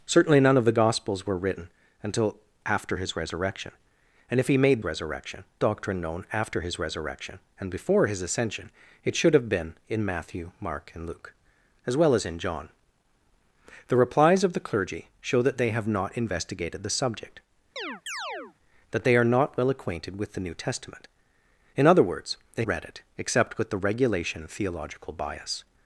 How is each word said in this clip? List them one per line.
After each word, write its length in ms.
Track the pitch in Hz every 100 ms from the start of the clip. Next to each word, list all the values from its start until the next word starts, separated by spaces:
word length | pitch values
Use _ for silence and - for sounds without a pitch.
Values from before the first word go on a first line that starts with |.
Certainly 340 | - 170 170 143
none 180 | 135 135
of 80 |
the 60 | 113
gospels 540 | 110 110 - - 98
were 120 | 95 92
written 320 | 95 87 87 _ _ _
until 340 | 104 113 107 - _ _
after 320 | - 101 - 90
his 180 | 92
resurrection; 560 | - 80 85 95 - - _ _ _ _ _ _
and 100 | 123
if 80 | 127
he 100 | 135
made 240 | 135 123
resurrection 640 | 90 80 80 69 - - - _
doctrine 400 | 120 104 - 92
known 260 | 82 85 -
after 280 | 110 107 92
his 180 | 87 85
resurrection, 640 | 80 82 76 69 - - _ _
and 100 | 95
before 360 | 90 - 202 123
his 160 | 98
ascension, 480 | 90 - 117 - 101 _ - _
it 120 | 127 -
should 180 | 170
have 140 | 147 120
been 280 | 95 82 - _
in 180 | 110 101
Matthew, 460 | 87 - 95 85 _
Mark, 320 | 95 76 -
and 120 | 85 82
Luke, 280 | - - _ _ _ _ _ -
as 100 | 131
well 180 | 165
as 120 | 117 92
in 120 | 85
John. 320 | 95 78 - _ _ _ _ _ _ _ _ _ - - _
The 80 | 123
replies 480 | 123 - 156 190
of 80 | 190
the 80 | 180
clergy 500 | - 104 92 - - _
show 220 | - 127
that 160 | 123 131
they 120 | 120
have 180 | 113 107
not 280 | 101 95 -
investigated 680 | 113 90 - 92 82 87
the 80 | 101
subject; 500 | - 127 107 - - _ _ _ 523 339 - 880 - 784 - 453 _ _ _ _
that 120 | 117
they 140 | 131 120
are 80 |
not 320 | 117 123 147 -
well 120 | 127
acquainted 480 | 131 - 82 - 98
with 160 | 104
the 80 | -
New 140 | 90
Testament. 520 | 80 - - - - - _ _ _ _ _ _ -
In 120 | 147
other 160 | 175
words, 340 | 101 76 - - _ -
they 100 | 110
read 180 | 82
it 180 | - - _ -
except 400 | 110 127 110 -
with 120 | 110
the 80 | 101
regulation 680 | 101 117 127 95 82 87 78
theological 680 | - 98 85 76 - -
bias. 520 | 78 73 76 - - _ _